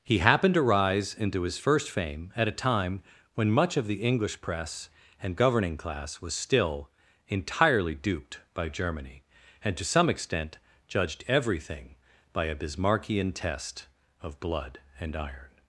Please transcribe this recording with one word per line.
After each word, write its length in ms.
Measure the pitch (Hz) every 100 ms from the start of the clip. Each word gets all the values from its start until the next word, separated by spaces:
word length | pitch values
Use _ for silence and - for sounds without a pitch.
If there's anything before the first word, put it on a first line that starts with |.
He 140 | - 107
happened 380 | 98 143 190
to 60 | 180
rise 520 | 127 101 95 98 101
into 300 | - 104 95
his 140 | 87 -
first 320 | - 151 147
fame 440 | - 80 73 87 117
at 120 | 110
a 120 | -
time 420 | 127 110 90 95 - - _
when 180 | - 107
much 240 | 113 175 156
of 120 | 104
the 140 | 98
English 400 | 120 127 104 -
Press 480 | - 82 82 - - _ - _
and 140 | 98 87
governing 420 | 127 117 90 76
class 440 | 85 73 71 -
was 120 | 85
still 560 | - - 127 87 73 - _ _ _ _
entirely 680 | 101 - - 165 117 82
duped 460 | 73 104 80 - - _
by 140 | - 82
Germany, 540 | 80 90 78 65 67 _ _ - _
and 120 | 110 87
to 80 |
some 260 | 98 165 170
extent 480 | 92 - 85 80 - _ _ _
judged 360 | 104 87 - -
everything 680 | 139 120 101 - 76 64 - _ _ _
by 140 | 92 80
a 100 | 73
Bismarckian 760 | 80 73 95 107 - 104 95
test 520 | - 90 69 - - - _ _ _
of 180 | 82 76
blood 400 | 85 80 69 64 _ -
and 160 | 82 78
iron. 340 | 73 67 - _